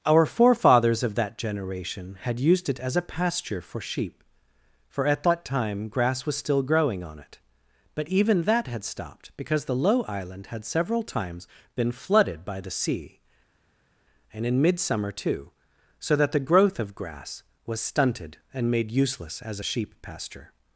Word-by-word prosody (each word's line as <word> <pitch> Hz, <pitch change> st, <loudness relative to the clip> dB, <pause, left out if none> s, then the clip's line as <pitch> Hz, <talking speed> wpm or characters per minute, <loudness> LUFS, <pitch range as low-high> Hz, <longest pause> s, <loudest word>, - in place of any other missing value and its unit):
Our 160 Hz, +1 st, +7 dB
forefathers 125 Hz, -, +6 dB
of 115 Hz, -4 st, 0 dB
that 115 Hz, -1 st, -2 dB
generation 95 Hz, -3 st, -6 dB
had 120 Hz, -1 st, -3 dB
used 175 Hz, +4 st, +3 dB
it 135 Hz, -, -2 dB
as 130 Hz, +4 st, -2 dB
a 175 Hz, -, +2 dB
pasture 175 Hz, -, -3 dB
for -, -, -9 dB
sheep, -, -, -5 dB, 0.7 s
for 135 Hz, -, -2 dB
at 145 Hz, 0 st, +2 dB
that 170 Hz, +1 st, +2 dB
time 110 Hz, -5 st, -3 dB
grass 125 Hz, +2 st, 0 dB
was 150 Hz, -3 st, -1 dB
still 140 Hz, -1 st, +1 dB
growing 140 Hz, -, +2 dB
on 75 Hz, -3 st, -12 dB
it; 75 Hz, -, -20 dB, 0.6 s
but 150 Hz, 0 st, -4 dB
even 190 Hz, -1 st, +3 dB
that 230 Hz, +2 st, +3 dB
had 115 Hz, -4 st, -7 dB
stopped, -, -, -9 dB
because 155 Hz, -1 st, -2 dB
the 130 Hz, -, -2 dB
low 205 Hz, -, +3 dB
island 95 Hz, 0 st, -8 dB
had 110 Hz, -2 st, -9 dB
several 175 Hz, -, 0 dB
times 90 Hz, -, -6 dB, 0.3 s
been 120 Hz, -1 st, 0 dB
flooded 125 Hz, -, +2 dB
by 95 Hz, 0 st, -7 dB
the 95 Hz, 0 st, -11 dB
sea, 80 Hz, -, -3 dB, 1.1 s
and 110 Hz, +2 st, -5 dB
in 125 Hz, +3 st, +2 dB
midsummer 150 Hz, -, +1 dB
too, 100 Hz, -, -4 dB, 0.5 s
so 150 Hz, -, +2 dB
that 145 Hz, -1 st, +2 dB
the 150 Hz, -, +2 dB
growth 185 Hz, +5 st, +5 dB
of 100 Hz, -3 st, -5 dB
grass 75 Hz, -5 st, -10 dB, 0.2 s
was 115 Hz, -1 st, -4 dB
stunted 115 Hz, -, 0 dB, 0.2 s
and 120 Hz, -2 st, 0 dB
made 115 Hz, -2 st, 0 dB
useless 125 Hz, -8 st, -1 dB
as 110 Hz, -3 st, -8 dB
a 100 Hz, -, -6 dB
sheep 110 Hz, -5 st, -4 dB
pasture. -, -, -12 dB
125 Hz, 170 wpm, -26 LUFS, 105-155 Hz, 1.1 s, Our